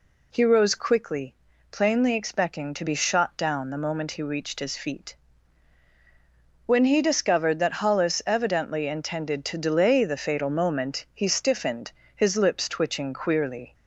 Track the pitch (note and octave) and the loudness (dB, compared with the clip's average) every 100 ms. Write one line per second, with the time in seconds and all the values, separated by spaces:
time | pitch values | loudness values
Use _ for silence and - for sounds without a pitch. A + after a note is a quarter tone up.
0 | _ _ _ - A#3+ A3+ G#3 - - A#3 | _ _ _ 2 4 6 4 0 0 0
1 | - D3 C3 _ _ _ _ - G#3 A3+ | 0 -8 -8 _ _ _ _ 0 0 4
2 | B3+ A3+ - - F3 - C#3+ C#3+ D#3 D3 | 2 0 -4 -2 -2 -4 -8 -6 -4 -2
3 | - F3+ F3 - D#3+ D3 C3 C#3+ D3+ D#3 | 0 2 0 -2 -2 -2 -4 -4 -4 -4
4 | D#3 - D3 D3 - - C#3 - D3+ C#3 | -6 -6 -6 -6 -8 -10 -8 -8 -8 -10
5 | - - _ _ _ _ _ _ _ _ | -14 -20 _ _ _ _ _ _ _ _
6 | _ _ _ _ _ _ - A#3+ B3+ D4 | _ _ _ _ _ _ 2 4 6 4
7 | D4+ C#4 - E3+ D#3+ D#3+ F3 - G#3 G#3 | 4 0 2 2 2 2 0 2 2 4
8 | F3 - - A3+ A#3 E3+ D3+ D#3 C#3+ D#3 | 2 0 -2 -2 0 -2 -2 -4 -4 -6
9 | - E3 D3+ C#3+ - E3 D#3+ D#3 G3 C4+ | -6 -6 -4 -6 -6 -4 0 4 4 4
10 | F#3+ C#3+ - D3 C#3+ D3+ F3 C#3+ C3 - | 2 -2 -4 -2 -2 0 0 -2 -4 -8
11 | - - G3 - - C4 C3+ A#2 A2+ _ | -14 -4 -2 0 0 0 -4 -6 -10 _
12 | _ _ G#3 G3+ F#3+ - - - D#3+ - | _ _ 0 4 2 2 -8 -2 -4 -2
13 | C#3 B2+ - D#3 C#3 B2 B2 _ | -6 -4 0 0 0 -6 -14 _